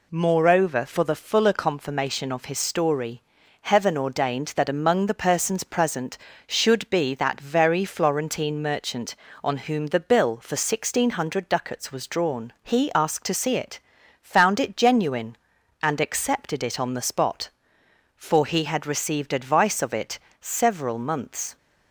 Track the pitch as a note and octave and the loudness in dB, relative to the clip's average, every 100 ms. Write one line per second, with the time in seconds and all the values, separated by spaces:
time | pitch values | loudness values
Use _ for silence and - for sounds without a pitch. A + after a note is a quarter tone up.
0 | _ E3 E3+ E3 E3 F3+ F#3+ C3 A#2+ - | _ -2 2 4 6 6 4 0 -2 -2
1 | D#3+ D3+ - G#3+ G#3+ F#3+ D#3+ C#3+ - C#3+ | 0 -2 0 4 4 2 -2 -4 -6 -4
2 | C#3 - C3+ B2+ - C3+ - - E3 C#3+ | -4 -4 -6 -6 -6 -6 -4 0 0 0
3 | A#2 A#2+ _ _ _ _ - G#3 G3 D3+ | -4 -10 _ _ _ _ 2 4 4 0
4 | C3+ C3 C3 B2 D3 - C#3 C#3+ D#3+ F3+ | -2 0 0 -2 -4 -2 -2 0 2 2
5 | G3 G#3+ F#3 F3 - F#3+ - - D#3+ C3 | 0 0 2 2 0 -4 -4 0 0 -2
6 | B2+ - - - - - A3 A3+ - F#3 | -8 -12 -20 -20 -6 0 4 2 2 0
7 | C3+ C3+ C3+ B2+ C#3 E3 D#3+ F3 F#3+ - | 0 0 -2 -2 -2 4 4 4 -2 0
8 | D#3 C#3+ D#3 - D3+ D3+ D3+ D3 - B2 | 2 2 -4 -4 -4 -2 -4 -4 -6 -8
9 | A2+ - - - C3+ C#3 - D3+ D3+ F3 | -8 -12 -20 -6 -4 -4 -4 -4 -2 -2
10 | - E3 C3 A2+ - F#3+ - A3+ - B3 | 2 2 2 -2 -6 -4 -2 -2 -2 0
11 | A#3+ F3+ D#3+ G3 F3+ E3+ - - - C3+ | 0 0 -4 -4 -2 -2 -2 -14 -12 -12
12 | - E3 E3+ B2 A#2 _ - A#3+ D4 E3 | -6 -2 -2 -4 -8 _ 0 0 2 0
13 | D#3 - - F#3 C4 G#3 - - _ _ | 0 -2 -4 -2 -2 -2 -4 -16 _ _
14 | _ _ - G3 F3+ G3+ B3 - A#3+ B3 | _ _ 0 4 6 4 -2 2 4 4
15 | E3 B2 A2+ - _ _ _ _ D#3 D3+ | 2 -2 -6 -14 _ _ _ _ -2 0
16 | D3+ - - C4+ - C#3+ B2 - B2 B2+ | -2 -2 -2 -4 -4 -4 -4 -4 -4 -2
17 | - - C#3 - - _ _ _ _ _ | -4 0 0 -2 -12 _ _ _ _ _
18 | _ _ - D#3+ D3 E3 D3+ D#3 D3 D3 | _ _ 2 2 2 -2 -2 -4 -4 -6
19 | - D3+ C#3 C3+ B2+ D#3 G#3 - B2 A2 | -2 -4 -2 -6 2 2 2 0 -4 -4
20 | - - _ _ - - A#3 F#3 C3 A#2 | -6 -12 _ _ -10 0 0 0 -6 -4
21 | B2 D#3 - - - - _ _ _ | -4 -6 -6 -10 -12 -12 _ _ _